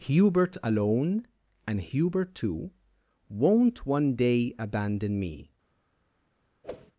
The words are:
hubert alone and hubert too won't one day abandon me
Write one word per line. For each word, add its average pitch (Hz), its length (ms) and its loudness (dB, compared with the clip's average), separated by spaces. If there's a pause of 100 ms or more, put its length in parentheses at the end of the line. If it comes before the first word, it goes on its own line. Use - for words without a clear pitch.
hubert 180 580 4
alone 117 640 0 (400)
and 104 120 -2
hubert 175 540 -2
too 104 380 -6 (560)
won't 208 580 2
one 139 300 0
day 120 420 2
abandon 104 640 -4
me 78 320 -8 (1500)